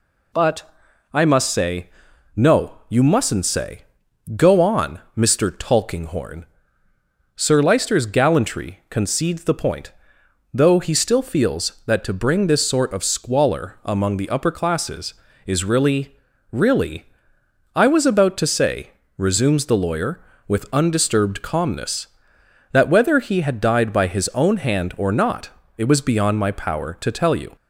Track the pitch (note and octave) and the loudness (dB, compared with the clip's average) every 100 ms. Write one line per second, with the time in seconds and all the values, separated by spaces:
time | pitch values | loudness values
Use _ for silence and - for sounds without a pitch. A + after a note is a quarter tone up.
0 | _ _ _ E3 D#3+ D#3 - _ _ _ | _ _ _ 0 0 -2 -16 _ _ _
1 | _ C#3+ D#3+ C3+ - - F2 F2+ - _ | _ 0 4 4 2 -2 -2 -4 -10 _
2 | _ _ _ - C#3 B2 D2+ - _ A2+ | _ _ _ 2 4 4 2 -12 _ 2
3 | C3+ A3 - G#2 - - A1+ - _ _ | 4 2 0 -2 -2 -4 -6 -12 _ _
4 | _ _ - A2 E3+ F#3+ F3+ A3 D2+ D#2+ | _ _ -12 4 6 6 4 0 -4 -8
5 | _ - A2 - G2+ - - A#2 G#2 E2+ | _ -2 0 2 -2 -4 0 0 0 -10
6 | D#2+ F2 A#1+ D#2+ - _ _ _ _ _ | -8 -8 -10 -14 -18 _ _ _ _ _
7 | _ _ _ - - D3+ C#3+ B3 - F#3+ | _ _ _ -8 2 4 4 2 2 -2
8 | A2+ B2 C#3+ E3 G#2+ E2+ - F#2+ _ A#2+ | 0 2 2 2 0 -6 -12 -16 _ -4
9 | G2+ - D#3+ E3+ - D#3 C3+ D2 - _ | -2 -2 -4 -2 -4 -2 -4 -6 -12 _
10 | _ _ _ _ _ A2+ D#3 F3+ E3+ D#3 | _ _ _ _ _ 2 4 4 0 -4
11 | - A#3+ B3+ D#3+ G#2+ D2+ - - - A2 | 0 0 0 0 0 -2 -8 -8 -4 -2
12 | - F#2+ A#2 F3+ F#3+ D3 - B2+ B2+ F#2+ | -2 -4 0 0 2 0 0 -2 -2 -4
13 | - - - C3 C#3+ D2 F2+ - - G2+ | -4 -6 -2 2 2 0 -8 -12 -4 -2
14 | G2+ G2 G2 C3+ E3+ - E3+ E3+ - - | 0 -2 -4 -2 -4 -2 -2 -2 -6 -10
15 | - - _ _ - F#2 F#2+ B2 C#3+ C#3 | -12 -16 _ _ -4 -4 0 2 2 0
16 | C#3 _ _ _ _ A2+ A3 A#3+ D#2+ D#2+ | -6 _ _ _ _ 0 2 2 -2 -8
17 | _ _ _ _ _ _ _ D#3 A#3 D#4+ | _ _ _ _ _ _ _ 2 4 4
18 | C#4 G#3 F#3+ F#3 D#3 - A2+ B1+ - _ | 4 4 2 2 -4 0 0 -2 -14 _
19 | _ - F#2+ F#2 C3+ D3+ - A2 E2+ D#2+ | _ -4 -2 2 2 2 2 0 0 -4
20 | G#2 F3+ _ _ - G2+ - C#3 E3 D#3+ | -6 -8 _ _ -4 -4 0 0 0 0
21 | - A2 G2+ G2 - D#3+ E3+ D2 - - | 0 2 0 -4 -4 -2 -2 -4 -8 -10
22 | - _ _ _ _ _ _ - - F#3 | -12 _ _ _ _ _ _ 2 4 4
23 | B3 D4 - F#3 D3 A#2 A2+ A#2 A2+ G2+ | 4 0 0 -2 -2 0 0 2 2 0
24 | F#2 F#2+ F2+ A#2+ E3 G#3+ C3+ G2 F2 - | 0 -2 -4 0 0 0 -2 -2 -4 -2
25 | G2 A2+ A#3 - - _ _ - A#2 D3 | -2 0 -2 -4 -12 _ _ -6 0 2
26 | C3+ G#2+ G#2 G#2+ G2+ G2+ - D#2 D2 E2 | 2 0 0 0 -2 -4 -6 -6 -6 -6
27 | - - E3+ A2+ C2+ - | -8 -2 -2 -2 -6 -16